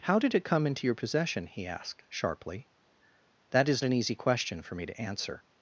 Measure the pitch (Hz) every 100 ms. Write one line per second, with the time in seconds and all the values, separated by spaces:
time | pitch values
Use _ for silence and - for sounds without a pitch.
0 | - 208 269 185 - 160 151 135 127 117
1 | 113 151 165 - 85 - 90 85 - -
2 | _ - 92 76 - 95 - _ _ _
3 | _ _ _ _ _ 127 139 131 131 123
4 | 110 117 - 120 - 85 - 90 87 -
5 | 107 101 - - _ _